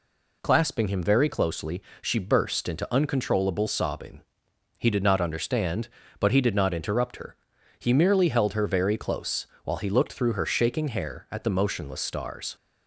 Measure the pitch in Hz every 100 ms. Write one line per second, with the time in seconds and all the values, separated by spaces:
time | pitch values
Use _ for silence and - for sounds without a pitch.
0 | _ _ _ _ - 139 160 - 104 98
1 | 85 110 147 - 85 - 78 90 - -
2 | - 117 95 120 - - - 80 - 127
3 | 151 135 - 101 95 90 107 - 78 76
4 | 60 50 _ _ _ _ _ _ 120 101
5 | 98 95 87 78 - 123 87 90 117 -
6 | - - 107 131 123 101 95 85 80 110
7 | 123 - - _ _ _ _ _ 120 127
8 | 180 196 175 117 107 107 101 92 95 110
9 | - 82 - - - _ - 85 101 107
10 | 151 - 120 98 82 - 123 151 151 107
11 | 76 - _ 107 117 95 101 - 69 65
12 | - 76 64 - - - _ _